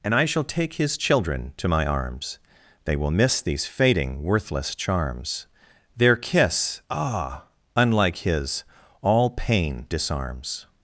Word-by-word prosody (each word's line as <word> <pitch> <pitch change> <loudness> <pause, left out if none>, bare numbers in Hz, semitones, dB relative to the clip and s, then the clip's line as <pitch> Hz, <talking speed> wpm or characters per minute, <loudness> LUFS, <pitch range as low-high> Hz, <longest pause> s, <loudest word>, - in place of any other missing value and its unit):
And 105 +3 +1
I 150 - +6
shall 160 0 +1
take 165 +3 -3
his 150 -2 0
children 80 - 0
to - - -3
my 80 -2 +2
arms; 65 -2 -4 0.5
They 75 - 0
will 75 +1 -2
miss 120 +9 +4
these 70 - -2
fading, 75 - +2
worthless 85 -7 -1
charms; 75 -10 -3 0.5
Their 120 0 +7
kiss 120 - +2
ah! - - -4 0.3
unlike 110 -8 +4
his 80 -7 -2 0.4
all 115 +5 +4
pain 80 - -1
disarms. 70 -6 -4
85 Hz, 135 wpm, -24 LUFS, -, 0.5 s, Their